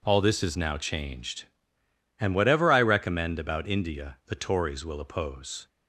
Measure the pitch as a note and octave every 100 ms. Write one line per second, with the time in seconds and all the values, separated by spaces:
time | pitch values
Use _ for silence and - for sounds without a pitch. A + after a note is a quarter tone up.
0 | - G2+ G2+ G#2+ F#2 F2+ D#2+ D2 - D#2+
1 | C#2+ C2 B1 - - _ _ _ _ _
2 | _ _ G#2 F#2 G#2+ D3+ E3+ C3 A#2 G#2
3 | - F2 E2+ D#2+ D#2 D#2+ G#2 G2+ E2 C#2+
4 | C#2+ - _ - - F#2+ E2 C#2 E2 D2
5 | C#2 - D2+ C2 - - - _